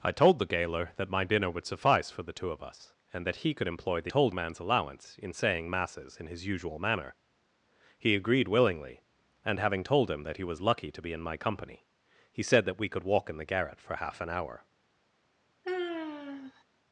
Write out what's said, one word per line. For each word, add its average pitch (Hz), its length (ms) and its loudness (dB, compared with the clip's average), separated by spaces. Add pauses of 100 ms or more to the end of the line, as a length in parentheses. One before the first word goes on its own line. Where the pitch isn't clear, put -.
I 101 80 4
told 160 280 8
the 98 80 0
gaoler 85 480 0
that 98 160 -4
my 95 120 2
dinner 95 280 2
would 85 160 -6
suffice 98 420 2
for - 140 -10
the 82 100 -10
two 92 160 -6
of 76 140 -8
us, - 320 -16 (180)
and 87 140 -6
that 90 200 -2
he 151 60 0
could - 140 -2
employ 85 340 -2
the - 80 -8
told 120 280 4
man's 85 260 -4
allowance 87 580 -2
in 95 140 -8
saying 87 380 0
masses 87 500 -6
in 85 60 -10
his 87 200 -10
usual 85 320 -4
manner. 90 360 -2 (840)
He 110 160 4
agreed 104 340 2
willingly, 90 520 2 (460)
and 104 120 0
having 98 240 2
told 131 280 4
him 73 140 -4
that 76 120 -6
he 92 80 -6
was 85 160 -6
lucky 104 320 0
to - 100 -14
be 82 120 -6
in 80 80 -6
my 80 160 -6
company, - 480 -6 (440)
he - 120 -6
said 110 240 6
that 92 120 -2
we 104 120 -2
could 90 140 -6
walk 98 260 2
in 80 80 -8
the 80 80 -8
garret 92 340 -2
for - 160 -8
half - 240 -8
an 85 80 -4
hour. 82 360 -6 (2250)